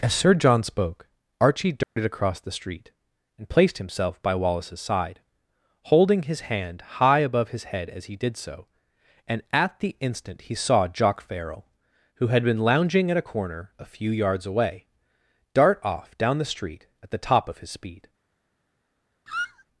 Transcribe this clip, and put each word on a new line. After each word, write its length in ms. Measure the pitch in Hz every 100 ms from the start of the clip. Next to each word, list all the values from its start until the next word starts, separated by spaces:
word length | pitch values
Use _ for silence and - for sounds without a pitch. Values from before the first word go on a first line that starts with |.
As 140 | 120
Sir 180 | - 180
John 300 | 180 139 117
spoke 460 | 110 - 87 - - _ _ _
Archie 320 | 131 - 190
darted 340 | 139 - -
across 340 | 110 - 98 87
the 120 | -
street 400 | - 95 85 - _ _ _ _ -
and 120 | 107
placed 280 | - 185 -
himself 420 | 95 - 92 -
by 100 | 98
Wallace's 480 | 92 90 87 - 90
side, 380 | - 98 85 87 _ _ _ _ _ _
holding 400 | - 156 190 202
his 180 | 143 156
hand 400 | - 107 90 87 - -
high 220 | 131 143
above 300 | 143 120 113
his 160 | 117
head 220 | - 98 85
as 180 | 92
he 100 | -
did 200 | 101 123
so; 300 | 113 - 80 - _ _ _ _ _ -
and 160 | 113 _
at 260 | 147 185 _
the 160 | 202 -
instant 500 | 131 117 - 90 -
he 60 |
saw 320 | 117 - 117 90
Jock 340 | - 107 101
Farrell, 460 | - 90 82 78 _ _ _ _ _
who 120 | _ 120
had 160 | 120
been 140 | 120 110
lounging 540 | 110 135 175 185 180
at 100 | 175
a 80 | -
corner 460 | 110 92 82 98 _
a 60 |
few 260 | - - 107
yards 340 | 110 98 95
away, 400 | 98 101 107 92 _ _ _ _ _ _ _
dart 260 | - 156 202
off 320 | 104 80 - -
down 180 | 113 147
the 80 |
street 400 | 151 - 85 78 _ _
at 80 | -
the 80 | 110
top 320 | - 127 -
of 80 | -
his 140 | -
speed. 360 | - 92 85 _ _ _ _ _ _ _ _ _ _ _ _ - 1077 1077 _ _ _